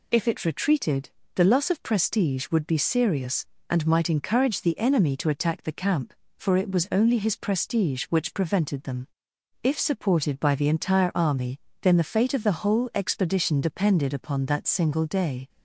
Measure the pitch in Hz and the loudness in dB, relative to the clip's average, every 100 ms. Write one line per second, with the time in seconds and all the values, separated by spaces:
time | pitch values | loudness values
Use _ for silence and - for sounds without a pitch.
0 | _ 233 233 214 165 - - 302 - 139 | _ 0 0 -2 -4 -2 0 2 2 -2
1 | - _ - - 180 254 - 339 - 208 | -4 _ -10 2 4 4 0 -4 -2 -2
2 | - 226 160 131 - 160 156 160 - 247 | 0 0 0 -2 -2 -2 0 -2 0 0
3 | 240 147 127 - - - _ 175 156 165 | 0 0 -4 -8 -10 -20 _ -2 2 2
4 | 165 151 - 240 269 - 175 165 240 277 | 2 -2 0 0 0 0 -2 0 0 2
5 | 156 135 160 147 170 160 - - 196 165 | 2 0 -2 0 -2 -4 -8 -4 -2 -2
6 | 120 _ _ _ - 185 190 185 170 190 | -4 _ _ _ 0 0 2 -2 0 2
7 | 226 240 208 - - 190 - 233 175 131 | 2 2 -2 -4 -4 -4 -2 0 0 -2
8 | - 160 - - 170 196 156 139 139 127 | -2 -2 -2 -4 0 0 0 -4 -6 -8
9 | 131 _ _ _ _ _ 254 294 - 254 | -8 _ _ _ _ _ -2 -2 -4 -2
10 | - 170 151 135 147 139 147 160 - 190 | 0 0 0 0 0 2 0 0 2 2
11 | 185 180 160 135 123 135 - - 185 175 | 2 0 0 0 -4 -8 -14 -2 2 2
12 | 165 220 254 262 214 170 202 220 247 - | 2 0 0 0 -2 0 0 0 0 -4
13 | 190 - 170 185 - 143 156 - 208 185 | -4 -2 0 0 0 0 0 0 2 2
14 | 139 139 - 139 135 151 - - 160 151 | 0 -4 -4 -4 -2 -2 -2 0 0 0
15 | 160 190 170 127 131 _ | -2 -2 -2 -4 -10 _